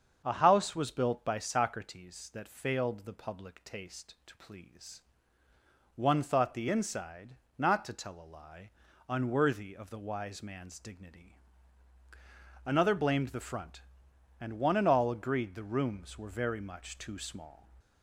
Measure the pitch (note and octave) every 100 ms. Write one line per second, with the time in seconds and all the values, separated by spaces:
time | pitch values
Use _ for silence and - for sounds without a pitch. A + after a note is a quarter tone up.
0 | _ _ B2+ A#2 E3 G3+ - D#3+ C#3 -
1 | B2 A#2+ - G#2+ - B2+ A#2 A2+ F#2+ F#2+
2 | F2+ - - A2 G#2 - C3+ C3 B2 G#2
3 | G#2 G2 - F#2+ F#2+ - - G#2 F2+ -
4 | - - - - - G2+ E2 E2 - -
5 | _ _ _ _ _ _ _ _ _ -
6 | C3 D3 C#3 C3+ B2 - A#2 A3 G3+ -
7 | E2+ F2 A2 C3 _ - D3+ G#3 G#3 -
8 | G2+ F2 E2 D#2+ D2+ E2 G2+ _ _ _
9 | - B2+ B2+ C3 D3 G#2 G2 F#2+ G#2+ A2
10 | G2+ G#2 G2+ G2 G#2 F#2+ F2+ - A2 F2+
11 | F2+ D#2+ F2 - _ _ - _ - -
12 | - - - - - - - D3 F#3 G3
13 | C#3+ C#3 B2+ B2+ - A#2 F2 - - -
14 | - _ _ _ A2+ A2 C#3 G3+ G3 C3
15 | A#2+ A#2 B2 C3+ G#2+ F#2 G2+ B2 C3+ G2
16 | F2 - G#2+ G#2 A#2+ A2+ G2 F2 - -
17 | - G2+ - F#2 D2+ - - - _ _